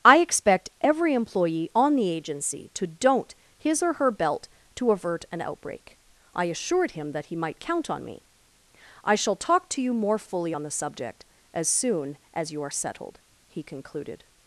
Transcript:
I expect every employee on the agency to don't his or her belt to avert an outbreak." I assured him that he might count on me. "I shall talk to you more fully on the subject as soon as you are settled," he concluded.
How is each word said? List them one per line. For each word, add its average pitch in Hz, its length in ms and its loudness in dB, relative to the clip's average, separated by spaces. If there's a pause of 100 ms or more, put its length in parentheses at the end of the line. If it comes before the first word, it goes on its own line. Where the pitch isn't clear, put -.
I 262 140 10
expect 214 540 2 (100)
every 311 320 2
employee 170 640 0
on 285 200 4
the 220 140 2
agency 156 640 -6
to - 140 -4
don't 240 480 2 (220)
his 302 260 0
or 339 100 2
her 277 160 2
belt 165 380 -2 (280)
to 247 160 2
avert 175 400 -2
an 170 100 -8
outbreak." - 560 -12 (360)
I 180 120 0
assured 330 460 0
him 151 200 -8
that 147 160 -6
he 175 80 -8
might 165 240 -4
count 339 300 -4
on 143 140 -4
me. 117 200 -14 (800)
"I 214 120 4
shall 202 200 0
talk 349 340 0
to - 120 -4
you 254 120 0
more 214 240 2
fully 170 360 -4
on 147 120 -6
the 151 60 -8
subject - 560 -8 (280)
as 165 140 -2
soon 147 500 0 (160)
as 165 180 -4
you 147 100 -6
are 143 100 -6
settled," - 500 -8 (280)
he 156 160 -10
concluded. - 600 -12 (220)